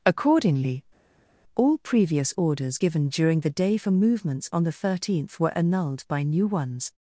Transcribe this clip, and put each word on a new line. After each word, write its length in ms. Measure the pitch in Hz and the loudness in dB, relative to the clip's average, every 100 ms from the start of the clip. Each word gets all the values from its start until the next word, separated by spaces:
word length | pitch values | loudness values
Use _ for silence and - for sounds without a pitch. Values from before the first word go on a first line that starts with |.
Accordingly, 800 | - - 285 320 208 135 131 127 _ _ _ _ _ _ _ | 2 2 2 4 4 0 -2 -6 _ _ _ _ _ _ _
all 220 | - 262 311 | 0 2 2
previous 580 | - 240 180 151 139 | 0 2 2 0 -2
orders 440 | - 165 143 131 131 | -2 -2 -2 -4 -2
given 320 | 180 160 143 | -2 0 -2
during 320 | 151 160 160 | 2 2 2
the 100 | 151 | 0
day 260 | 143 190 214 | 0 0 0
for 140 | 208 | 0
movements 580 | 185 220 233 160 139 - | 2 2 0 -2 -6 -4
on 100 | 170 | -2
the 80 | 165 | -2
thirteenth 720 | - 196 180 - 175 139 - | -2 -4 -2 -2 -4 -4 -2
were 100 | 165 - | -2 2
annulled 460 | 170 185 156 135 - | 0 0 -2 -6 -6
by 160 | 143 | -4
new 240 | 147 160 208 | 0 0 0
ones. 460 | 196 127 123 - _ _ | -2 -4 -6 -12 _ _